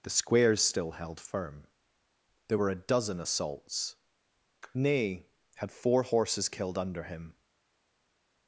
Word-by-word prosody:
The - - -11
squares 115 -3 +5
still 80 -5 +3
held 80 0 -11
firm. 75 -7 -8 0.8
There 110 - +1
were 105 -2 +2
a 95 - -2
dozen 100 0 -1
assaults. 75 -3 -3 0.8
Ney 125 -9 0 0.3
had - - -7
four 125 +1 +2
horses 110 -5 +2
killed 95 0 -6
under 90 -2 -4
him. 80 -1 -13
95 Hz, 120 wpm, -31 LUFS, 85-115 Hz, 0.8 s, squares